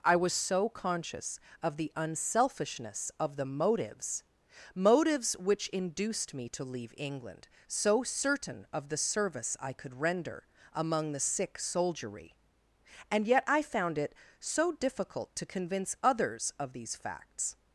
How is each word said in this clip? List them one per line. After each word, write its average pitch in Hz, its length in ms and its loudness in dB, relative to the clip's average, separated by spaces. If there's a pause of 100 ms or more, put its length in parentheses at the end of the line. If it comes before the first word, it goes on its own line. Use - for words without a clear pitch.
I 175 120 8
was 175 180 4
so 196 340 2
conscious - 720 -4 (220)
of 156 160 -2
the 156 180 -4
unselfishness 160 1200 -2
of 147 160 -2
the 139 100 -2
motives 147 800 0 (520)
motives 247 640 6
which 196 320 2
induced 190 640 -2
me 123 160 -6
to - 160 -6
leave 123 320 -8
England 135 500 -8 (200)
so 214 340 4
certain - 720 -2
of 147 140 -4
the 151 100 -2
service 180 640 -2
I 135 140 -6
could 127 200 -12
render 151 540 -2 (260)
among 160 380 0
the 139 80 -4
sick - 400 -2
soldiery, 117 760 -2 (760)
and 214 160 2
yet 247 180 6
I 302 160 4
found 175 380 0
it - 160 -2 (240)
so - 320 0
difficult 226 640 -4
to - 100 -6
convince 185 560 -4
others 208 580 2
of 131 160 -6
these 120 220 -8
facts. - 600 -8 (180)